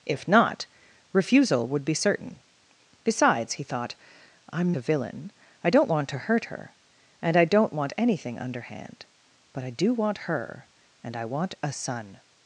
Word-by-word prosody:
If - - -4
not, - - +5 0.5
refusal 195 - +4
would 140 +2 -3
be 160 - +1
certain. 200 +6 -1 0.6
Besides, 215 - +3
he 160 -5 -8
thought: 125 -4 -6 0.6
"I'm 175 +2 0
a - - -4
villain. 155 - -3 0.3
I - - +3
don't 290 +3 +5
want 150 -3 0
to 135 -2 -7
hurt 230 +1 +1
her; - - -13 0.5
and 170 +1 +2
I 170 - +8
don't 210 +5 +4
want 145 -2 -3
anything 200 - -1
underhand. 125 -1 -11 0.5
But 135 - -8
I 130 - -7
do 175 - +1
want 215 -4 -2
her, - - -6 0.4
and 120 - -10
I 115 -1 -6
want 150 +11 -4
a 150 - -3
son! 115 -7 -8
150 Hz, 165 wpm, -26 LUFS, 125-205 Hz, 0.6 s, I